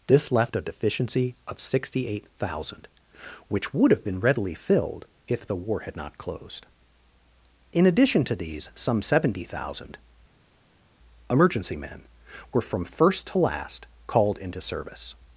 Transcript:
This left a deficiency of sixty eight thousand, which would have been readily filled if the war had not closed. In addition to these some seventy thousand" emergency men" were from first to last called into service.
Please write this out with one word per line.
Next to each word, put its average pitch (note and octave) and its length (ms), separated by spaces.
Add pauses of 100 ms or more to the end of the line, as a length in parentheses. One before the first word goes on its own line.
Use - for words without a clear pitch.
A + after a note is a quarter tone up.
This C#3 240
left A#2 240
a F#2+ 60
deficiency B2 720 (120)
of - 120
sixty - 480
eight G#2 180 (140)
thousand, D#2+ 480 (600)
which - 260
would A#3 180
have - 120
been F#2 160
readily G#2+ 340
filled E2+ 540 (200)
if A#2+ 180
the G#2 100
war F#2+ 260
had - 160
not D2+ 220
closed. - 480 (1040)
In F3 140
addition F#3 380
to A2 120
these D#2+ 380
some A2+ 280
seventy B2 420
thousand" D2 540 (1300)
emergency B2 480
men" - 300 (440)
were B2 100
from F#2+ 240
first - 420
to - 120
last - 480 (200)
called G#2 320
into F#2 220
service. - 540 (220)